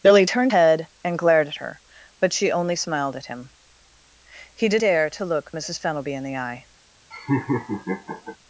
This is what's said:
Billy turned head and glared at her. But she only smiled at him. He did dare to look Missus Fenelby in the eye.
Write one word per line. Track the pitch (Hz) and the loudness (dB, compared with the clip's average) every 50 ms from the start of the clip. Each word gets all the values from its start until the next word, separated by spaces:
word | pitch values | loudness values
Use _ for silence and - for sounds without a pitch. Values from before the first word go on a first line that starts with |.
| - | 10
Billy | 196 202 202 | 10 8 8
turned | 190 180 - 240 254 262 | 6 4 2 0 0 2
head | 214 180 165 160 160 160 160 - _ _ - | 4 4 6 4 4 2 -2 -12 _ _ -6
and | 175 175 | -6 -4
glared | 170 175 170 165 156 151 | 0 4 4 4 4 2
at | 147 - - | 0 -6 -12
her. | 135 - - - _ _ - - - _ _ _ | -12 -12 -14 -16 _ _ -20 -20 -20 _ _ _
But | - 180 | -2 -2
she | - - 202 175 | 0 0 0 0
only | - 175 175 175 175 | 0 0 -2 -2 -4
smiled | 170 - 175 160 147 143 139 131 | -4 -4 -4 -4 -4 -4 -4 -6
at | 131 - | -10 -12
him. | - 123 123 123 127 _ _ _ _ _ _ _ _ _ _ _ _ _ _ _ _ - - - - | -12 -14 -14 -16 -20 _ _ _ _ _ _ _ _ _ _ _ _ _ _ _ _ -20 -20 -20 -20
He | _ - 226 | _ -2 0
did | 214 202 220 | 0 2 2
dare | 226 202 175 160 156 151 | 2 2 4 2 2 0
to | - - 202 | -4 -8 -4
look | 175 165 147 - - | -2 -2 -4 -4 -6
Missus | - 160 - - 170 - | -12 -10 -10 -8 -10 -6
Fenelby | - 170 156 147 131 143 139 | -6 -4 -4 -4 -6 -6 -8
in | 135 | -8
the | 135 135 135 | -8 -8 -8
eye. | 131 127 123 123 131 - _ _ _ _ _ _ _ _ _ - - - - 139 123 - - 139 120 - - 104 101 - - 95 - - - - - - - - _ _ | -8 -8 -8 -10 -12 -16 _ _ _ _ _ _ _ _ _ -20 -16 -4 -4 -4 -4 -2 -4 -4 -4 -4 -8 -10 -8 -6 -8 -8 -8 -8 -14 -16 -14 -14 -16 -18 _ _